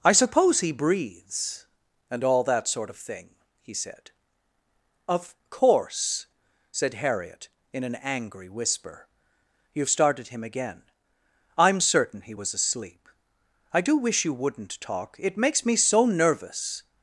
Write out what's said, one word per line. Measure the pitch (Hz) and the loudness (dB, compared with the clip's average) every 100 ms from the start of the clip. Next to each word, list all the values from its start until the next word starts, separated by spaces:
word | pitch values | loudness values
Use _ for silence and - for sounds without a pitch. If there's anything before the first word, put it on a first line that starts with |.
"I | 175 | 6
suppose | 202 247 311 370 285 | 6 4 4 4 2
he | 175 | -2
breathes, | 131 151 190 120 87 _ - - - _ _ _ _ _ | -2 0 0 -4 -12 _ -8 -8 -10 _ _ _ _ _
and | 123 | -2
all | 131 127 | 2 2
that | 123 120 - | 2 0 0
sort | 123 104 | -6 -8
of | 98 | -12
thing?" | - 95 87 _ _ _ | -14 -14 -14 _ _ _
he | - | -12
said. | 104 - - - _ _ _ _ _ _ _ _ _ - | -10 -10 -14 -20 _ _ _ _ _ _ _ _ _ -2
"Of | 175 - _ _ | -2 -4 _ _
course," | - 254 139 92 - - - - _ _ _ _ | 4 6 6 2 -6 -6 -6 -10 _ _ _ _
said | - 139 | -4 -4
Harriet, | 107 139 107 87 - - _ _ | -2 -2 -2 -6 -16 -20 _ _
in | 131 | -8
an | 127 120 | -6 -6
angry | 135 131 110 95 92 | -6 -6 -8 -14 -14
whisper. | 107 117 - 87 78 - _ _ _ _ _ _ | -6 -4 -4 -8 -18 -20 _ _ _ _ _ _
"You've | 147 139 | -4 -2
started | - 147 135 117 | 4 4 2 -8
him | 120 | -12
again. | 113 127 123 87 _ _ _ _ _ _ _ - | -8 -6 -8 -10 _ _ _ _ _ _ _ 4
I'm | 180 190 | 4 4
certain | - 160 123 101 | 2 2 0 -6
he | 110 | -14
was | 107 98 | -10 -8
asleep. | - - 127 95 _ _ _ _ _ _ _ _ | -4 -4 -4 -8 _ _ _ _ _ _ _ _
I | 175 | 0
do | 185 302 | 2 2
wish | 240 - 170 | 2 0 -2
you | |
wouldn't | 127 139 - 98 - | -2 -4 -4 -14 -12
talk; | - 95 92 - | -6 -6 -6 -6
it | 190 190 | -6 0
makes | 262 302 | 0 0
me | 233 233 | 0 2
so | - 214 247 | 4 4 4
nervous." | 175 165 147 95 - - - _ _ | 4 4 2 -6 -10 -10 -10 _ _